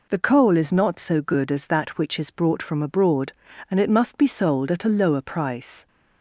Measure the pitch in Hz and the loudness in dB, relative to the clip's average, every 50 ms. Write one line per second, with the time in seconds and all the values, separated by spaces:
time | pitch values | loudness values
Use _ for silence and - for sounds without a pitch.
0 | _ _ 226 190 - - 262 285 262 214 175 165 160 143 180 185 202 202 170 - | _ _ -4 -2 2 4 4 6 6 6 4 4 2 2 2 2 2 2 0 -4
1 | - - 170 151 147 - 156 139 135 135 143 139 - - 170 156 147 - - - | -4 -2 -2 -2 0 0 -2 -2 0 0 -4 -4 -2 -2 -2 -2 -2 -4 -4 -6
2 | 156 - - - 151 - _ - 170 160 160 - - - 160 147 151 143 - 190 | -4 -4 -4 -6 -6 -8 _ -2 0 0 0 -2 -4 -6 -4 -4 -4 -2 0 2
3 | 196 180 156 131 135 - _ _ _ - - - - _ 190 190 202 - 214 220 | 2 2 2 0 -2 -6 _ _ _ -20 -20 -20 -10 _ 0 0 2 4 2 2
4 | 240 - - - 294 262 - - 202 165 143 131 135 139 175 175 - 226 214 202 | 2 0 0 0 0 0 2 0 0 0 2 0 0 -2 -4 -2 0 -2 0 2
5 | 196 175 147 135 - - - 175 151 135 123 120 - - - - - _ _ _ | 2 2 0 0 -4 -6 -6 -6 -4 -4 -6 -8 -12 -14 -16 -16 -18 _ _ _
6 | _ _ _ _ | _ _ _ _